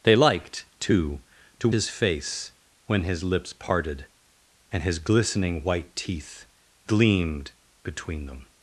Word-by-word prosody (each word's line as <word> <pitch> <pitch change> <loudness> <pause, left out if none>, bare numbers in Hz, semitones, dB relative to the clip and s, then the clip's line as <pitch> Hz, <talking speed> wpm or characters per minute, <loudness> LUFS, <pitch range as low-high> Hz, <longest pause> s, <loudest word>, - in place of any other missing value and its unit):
They 110 -1 +9
liked, - - +4
too, 75 -3 +1 0.4
to 120 - +3
his 110 -2 +2
face - - -1 0.3
when 100 -3 +2
his 90 -1 -3
lips 90 -1 -1
parted 70 -2 -3 0.6
and - - -2
his 90 0 0
glistening 90 -3 +2
white 85 -1 -2
teeth 85 -7 -7 0.4
gleamed 95 -10 +3 0.3
between 75 -2 -8
them. 70 0 -16
90 Hz, 125 wpm, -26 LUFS, 75-105 Hz, 0.6 s, They